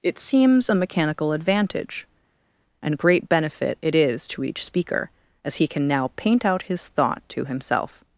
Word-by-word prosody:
It - - -1
seems 260 -2 +4
a 215 - +3
mechanical 160 -5 0
advantage, 190 +6 -1 0.7
and 150 -1 -2
great 175 +3 +3
benefit 155 -3 0
it 160 -1 -1
is 140 -7 +2
to 135 - -6
each - - -5
speaker, 180 -1 -3 0.3
as - - -3
he 160 - +3
can 145 -1 -3
now 135 -2 0
paint 235 +2 +1
out 185 -1 +1
his 180 -2 -6
thought - - 0
to - - -5
himself. 130 -1 -4
165 Hz, 170 wpm, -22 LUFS, 150-190 Hz, 0.7 s, seems